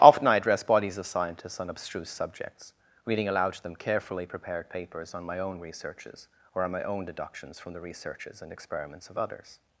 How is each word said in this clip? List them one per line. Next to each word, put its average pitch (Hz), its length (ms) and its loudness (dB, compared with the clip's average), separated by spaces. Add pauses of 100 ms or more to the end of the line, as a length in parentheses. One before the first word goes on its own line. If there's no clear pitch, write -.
Often 139 240 12
I 113 120 8
address 101 260 2
bodies 101 340 4
of 92 80 -6
scientists 87 540 -6
on 90 100 -6
abstruse 85 400 -8
subjects, - 640 -8 (320)
reading 107 220 2
aloud 95 260 2
to - 80 -14
them 85 140 -8
carefully 95 500 -2
prepared 87 420 -8
papers 85 460 -10
on 87 100 -10
my 87 140 -6
own 95 220 -4
researches - 680 -14 (280)
or 92 80 0
on 90 80 -2
my 92 100 -4
own 101 240 -4
deductions 78 540 -12
from 87 140 -14
the 85 80 -12
researches - 600 -12
and 80 100 -14
experiments 76 600 -10
of 98 80 -8
others. 104 400 -8 (220)